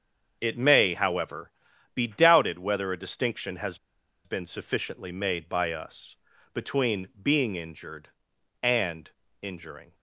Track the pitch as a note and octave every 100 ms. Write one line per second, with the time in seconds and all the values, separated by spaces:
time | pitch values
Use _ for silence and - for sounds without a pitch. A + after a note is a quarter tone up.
0 | _ _ _ _ A2+ A#2 C3+ C3+ G2 E2
1 | G2 F2+ E2 D#2 D2+ _ _ _ _ -
2 | A#2+ G#2 E3 E3+ G#2 E2+ F#2 G2+ F#2+ F2+
3 | F#2 - B2 A2 G2 F2+ G2+ F2+ _ _
4 | _ _ _ G2+ F2 - - A#2+ - -
5 | F#2+ F2+ G2 F2 E2 F2+ E2+ D#2+ D#2+ -
6 | - - _ _ _ - - C#3 B2 G2+
7 | F#2 - A#2 D3+ A#2+ F#2 E2 D#2 D#2+ D#2
8 | - _ _ _ _ _ B2 B2 F#2 E2
9 | D#2 _ _ _ G2+ F2 D#2+ C#2+ D2 _